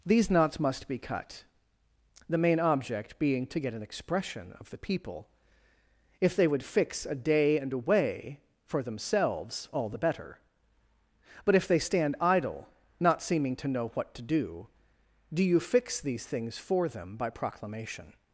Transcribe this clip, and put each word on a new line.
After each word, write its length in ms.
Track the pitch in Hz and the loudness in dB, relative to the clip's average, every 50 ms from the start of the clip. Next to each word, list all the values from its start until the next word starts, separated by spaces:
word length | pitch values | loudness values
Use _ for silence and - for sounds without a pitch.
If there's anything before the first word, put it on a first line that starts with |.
| _ | _
These 260 | 170 220 233 208 - | 4 4 4 6 6
knots 280 | 196 170 160 156 - - | 6 4 4 4 2 0
must 280 | 151 135 131 - - | -2 -2 -2 -4 -8
be 100 | - 135 | -8 -8
cut, 460 | 117 - - 120 90 - - - - - _ _ _ _ _ _ _ _ _ _ _ _ _ _ - - | -8 -6 -6 -6 -6 -6 -10 -16 -20 -20 _ _ _ _ _ _ _ _ _ _ _ _ _ _ -20 -6
the 100 | - 165 | -2 0
main 220 | 165 170 170 165 160 | 2 4 4 4 4
object 600 | 165 165 151 135 117 - 117 104 104 - - _ | 4 2 2 2 0 -4 -4 -6 -6 -8 -4 _
being 260 | 151 143 131 127 127 | 0 2 2 0 -2
to 120 | - - 170 | -4 -4 -4
get 160 | 135 127 110 | -4 -4 -6
an 80 | 113 107 | -6 -10
expression 720 | - - - - - 165 196 190 - - 113 87 92 - - | -10 -12 -16 -6 -2 -2 -2 -2 -4 -10 -12 -12 -14 -16 -16
of 120 | 107 - | -16 -16
the 60 | - | -14
people. 500 | - - - 190 180 - 107 87 78 - _ _ _ _ _ _ _ _ _ _ _ _ _ _ _ _ _ _ _ | -12 -4 -4 -4 -4 -4 -8 -10 -10 -14 _ _ _ _ _ _ _ _ _ _ _ _ _ _ _ _ _ _ _
If 160 | 190 175 - | 0 2 4
they 120 | - 180 | 4 4
would 180 | 156 147 135 - | 4 4 0 -2
fix 400 | - - 214 170 - - - - | 0 2 2 2 2 -2 -10 -6
a 80 | - 151 | -6 -8
day 460 | 127 113 156 151 151 147 147 151 151 | -4 0 2 4 6 6 4 4 2
and 120 | 135 135 | 0 -2
a 60 | 131 | -4
way, 640 | 127 117 147 202 208 156 113 90 87 - 127 143 - _ _ _ _ _ | -4 0 2 4 4 4 2 -2 -4 -8 -12 -14 -14 _ _ _ _ _
for 160 | _ - 147 | _ -4 -4
themselves, 880 | 120 123 110 110 - - - 208 180 127 95 80 92 113 - - - - | -4 -4 -8 -8 -4 0 2 2 2 2 0 -2 -6 -8 -10 -12 -12 -6
all 180 | - 147 117 104 | -4 -4 -4 -4
the 100 | - 107 | -4 -2
better; 400 | 160 165 147 - 82 73 - _ _ _ _ _ _ _ _ _ _ _ _ _ _ _ _ _ _ - - - - | -2 -2 -2 -2 -10 -16 -16 _ _ _ _ _ _ _ _ _ _ _ _ _ _ _ _ _ _ -20 -20 -2 2
"but 80 | 208 196 | 6 6
if 140 | 190 185 | 6 6
they 100 | - 180 | 4 2
stand 380 | 156 - - - 180 156 147 139 - | 2 4 2 2 2 2 0 0 2
idle, 480 | 165 175 190 180 143 107 76 71 - - _ _ _ _ _ _ | 2 4 4 4 2 -2 -6 -8 -14 -16 _ _ _ _ _ _
not 220 | 175 175 156 - | 4 4 4 2
seeming 340 | - - 180 160 143 131 127 | -2 -2 0 0 0 -2 -2
to 100 | - - | -4 -4
know 220 | 139 131 123 117 110 | -4 -2 -2 -4 -2
what 260 | - 135 - - _ | -4 -6 -6 -6 _
to 80 | - 120 | -14 -6
do, 460 | 117 156 160 117 85 82 85 98 - _ _ _ _ _ _ _ _ _ _ _ _ | -2 0 0 0 -2 -6 -12 -14 -16 _ _ _ _ _ _ _ _ _ _ _ _
do 120 | 156 165 190 | 0 0 2
you 160 | 185 175 170 | 4 4 2
fix 420 | - - - 247 240 - - - | 2 4 2 2 2 2 -10 -6
these 240 | - 143 123 117 - | -4 -4 -4 -4 -6
things 320 | - 147 120 113 117 - | -6 -4 -4 -4 -6 -8
for 320 | - - - 190 180 175 | -10 -4 -2 0 0 0
them 300 | 160 - 104 87 92 104 | -2 -4 -8 -12 -12 -8
by 100 | 113 127 | -6 -6
proclamation. 840 | 117 - - 139 110 - - - 104 107 110 113 - - - 87 87 - _ _ _ | -6 -4 -6 -6 -6 -6 -8 -12 -10 -8 -8 -10 -10 -12 -14 -14 -18 -20 _ _ _